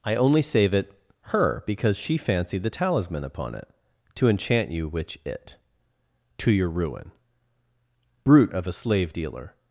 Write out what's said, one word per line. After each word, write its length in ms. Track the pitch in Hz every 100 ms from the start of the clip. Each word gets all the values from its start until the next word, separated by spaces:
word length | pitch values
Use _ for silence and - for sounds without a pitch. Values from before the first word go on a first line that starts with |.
I 120 | 110
only 260 | 113 131 156
save 320 | 147 117 101
it 180 | 98 92 _ _ _
her 380 | - 214 101 58
because 320 | - 104 110 101
she 200 | - 156
fancied 460 | - 90 90 98
the 60 | 107
talisman 540 | - 185 151 85 78
upon 320 | 67 - 60
it.' 140 | 55 - _ _ _ _
'To 120 | - 123
enchant 440 | 101 - 120 104
you 180 | 82 80
which 280 | 82 78 -
it, 300 | - - - - _ _ _ _ _ _ _ -
to 120 | 120
your 180 | 101 87
ruin!' 420 | 85 80 55 - _ _ _ _ _ _ _ _ _ _ _
'Brute 300 | 135 147 113
of 140 | 92 90
a 60 |
slave 420 | - 117 104 85
dealer! 460 | 85 78 64 71 _ _